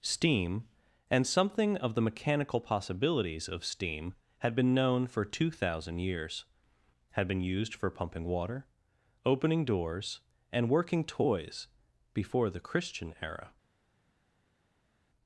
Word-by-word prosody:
Steam, 110 - +2 0.4
and 130 0 +5
something 200 - +4
of 125 -8 -1
the 120 - +2
mechanical 130 +4 +1
possibilities 100 - 0
of - - -7
steam, 85 0 -4 0.2
had 120 -1 0
been 125 -1 +5
known 125 -1 +4
for 115 -5 -2
two 160 +11 0
thousand 85 - -3
years; 90 -4 -3 0.7
had 100 -2 0
been 95 -2 0
used 95 +5 -1
for 100 - -2
pumping 85 -3 -6
water, 90 +10 -3 0.6
opening 160 +4 +4
doors, 95 -3 -2 0.3
and 120 -1 +3
working 165 +2 +3
toys, - - -1 0.5
before 110 +2 +1
the 85 -1 -9
Christian 175 - -3
era. - - -8
110 Hz, 120 wpm, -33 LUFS, 90-135 Hz, 0.7 s, and